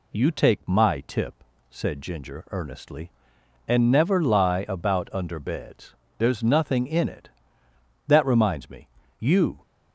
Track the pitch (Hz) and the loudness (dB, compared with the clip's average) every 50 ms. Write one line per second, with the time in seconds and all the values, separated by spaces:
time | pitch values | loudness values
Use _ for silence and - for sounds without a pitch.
0 | _ _ - 101 120 165 - - - 127 107 - _ - 92 107 110 101 80 73 | _ _ -2 0 0 0 2 4 2 2 2 2 _ 0 2 4 4 4 2 -2
1 | - - - 110 87 - - _ - _ _ _ _ _ - - - 95 76 71 | -6 -6 -4 -4 -4 -4 -8 _ -20 _ _ _ _ _ -12 -6 -4 -4 -4 -4
2 | - - 87 78 67 67 67 80 - - - 95 82 69 65 - - - 71 71 | -8 -8 -8 -8 -8 -10 -12 -14 -10 -8 -8 -6 -6 -8 -10 -14 -14 -12 -10 -10
3 | 82 - _ _ _ _ _ _ _ _ _ _ _ - 120 120 120 120 127 143 | -10 -12 _ _ _ _ _ _ _ _ _ _ _ 0 2 2 4 4 4 4
4 | 165 185 202 180 165 127 110 101 95 92 90 92 101 - 98 87 87 104 98 92 | 2 2 0 0 2 2 2 2 2 2 0 -2 -4 -6 -8 -4 -2 0 0 0
5 | 90 - - 98 90 85 85 78 71 87 85 - - 110 - - - - _ _ | -2 -4 -6 -6 -6 -6 -8 -8 -6 -6 -8 -8 -8 -14 -20 -20 -20 -20 _ _
6 | _ _ _ _ 113 123 127 - 113 113 135 156 156 - 139 123 123 139 160 170 | _ _ _ _ 0 0 0 0 0 2 2 2 0 0 -2 -2 -2 -2 -2 -2
7 | 156 - - - - - _ _ _ _ _ _ _ _ _ _ _ _ _ _ | -2 -2 -6 -12 -20 -20 _ _ _ _ _ _ _ _ _ _ _ _ _ _
8 | _ - 143 156 139 135 123 117 110 101 82 69 - - 65 62 - _ _ - | _ 4 4 4 4 4 4 4 4 2 0 -4 -8 -12 -18 -18 -18 _ _ -20
9 | _ _ _ _ 110 127 170 196 175 98 73 - _ _ _ _ _ _ | _ _ _ _ 0 2 2 2 2 0 -2 -8 _ _ _ _ _ _